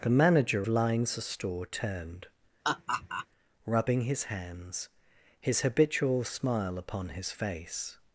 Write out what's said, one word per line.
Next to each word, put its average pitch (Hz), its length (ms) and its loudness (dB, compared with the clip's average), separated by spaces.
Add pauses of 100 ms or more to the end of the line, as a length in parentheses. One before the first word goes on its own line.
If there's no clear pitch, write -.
The - 80 2
manager 127 580 6
Lyne's 113 580 2
Store 90 400 -6
turned, 90 600 -8 (1400)
rubbing 117 380 2
his 131 220 -2
hands, 90 640 -8 (540)
his 127 200 0
habitual 131 640 2
smile 104 540 -2
upon 92 320 -6
his 87 200 -8
face. - 680 -6 (160)